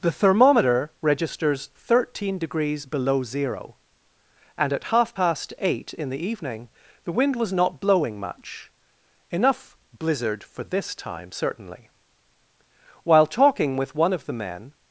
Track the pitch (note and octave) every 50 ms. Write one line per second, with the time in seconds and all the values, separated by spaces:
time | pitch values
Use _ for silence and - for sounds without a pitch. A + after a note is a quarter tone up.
0 | - F3 D#3+ - G#3 F#3+ F#3+ G#3+ B3 C#4 C#4+ A#3+ C#3+ B2+ B2 B2 D3 D3+ _ _
1 | - D3+ C#3+ C3+ E3 D#3 - - D#3+ D3+ C#3+ C3+ - - _ _ _ - A#3+ B3
2 | - - _ - G#3 G3 G3 F3+ E3 D3 - D#3+ D3+ D3 D3+ D3 C#3 C3+ - C#3
3 | B2+ C3+ C3+ C3+ B2+ A2 B2 C#3+ C#3 C3 G#2+ F#2 - - - _ _ _ _ _
4 | _ _ _ _ _ _ _ _ _ _ _ - D3 C#3 C#3 C3+ - - A3+ A#3
5 | A#3+ - _ - F#3 F3 D#3 - - - - - - F#3 C3+ A#2 - - - -
6 | D3+ C3 B2+ C3+ E3 G#3 A#3 - E3+ C3+ A2+ A2 A#2+ - _ _ _ - _ _
7 | _ F3+ E3 G#3+ C4+ C#4+ C4 A#3 A#3 F3+ F#3+ F3+ F3+ - F3+ C3 - G3 G3 F3+
8 | D3+ A#2 G#2+ G#2 G2 F2+ - - - - - - - - _ _ _ _ _ _
9 | _ _ _ _ _ _ - F3+ A3 C4+ - - - - _ _ _ _ - -
10 | D#3 E3 D#3 A#2 A#2+ A2 G#2 G#2 - _ _ - A2+ - - G3 F#3+ - - -
11 | - - F2 E2 F2 F2+ - - D#3+ C#3+ - - G#2 F2+ F2+ - A2+ _ _ _
12 | _ _ _ _ _ _ _ _ _ _ _ _ _ _ _ _ _ - - -
13 | _ E3+ E3 D#3 D#3 - - A3+ C4+ C#4+ - - D#3+ C#3 C3+ C3 C3+ - - D3+
14 | D#3+ F#3 G3 D#3 - - B2+ A#2 G#2+ F#2 F2+ F2+ G#2+ C3+ _ _ _ _